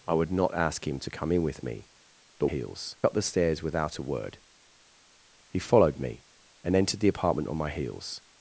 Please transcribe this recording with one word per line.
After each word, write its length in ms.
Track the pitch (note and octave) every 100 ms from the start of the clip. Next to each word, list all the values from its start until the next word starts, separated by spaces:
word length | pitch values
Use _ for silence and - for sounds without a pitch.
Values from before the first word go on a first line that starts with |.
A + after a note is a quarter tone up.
| -
I 60 |
would 180 | E2 E2
not 220 | F#2 F2+
ask 340 | F2 E2 - D#2
him 120 | C#2
to 100 | -
come 220 | - D#2
in 120 | F2
with 200 | D#2+ -
me, 240 | B1 A1 - _ _ _ _ _
but 80 |
heels 520 | - D2 G1+ - - -
up 100 | -
the 80 | G#2
stairs 400 | - F#2+ E2+ D#2
without 360 | D#2+ D#2+ D#2 -
a 40 |
word. 360 | C2+ B1+ G1+ - _ _ _ _ _ _ _ _ _ _ _
He 80 | F#2+
followed 400 | - A#2 E2 C2+
me, 260 | C2 A1+ _ _ _ _
and 120 | F2 F#2+
entered 240 | G2 G2
the 80 | G#2
apartment 400 | - F2+ D2+ D2
on 100 | D#2
my 120 | D2+
heels. 520 | D#2+ B1+ G1+ - - - _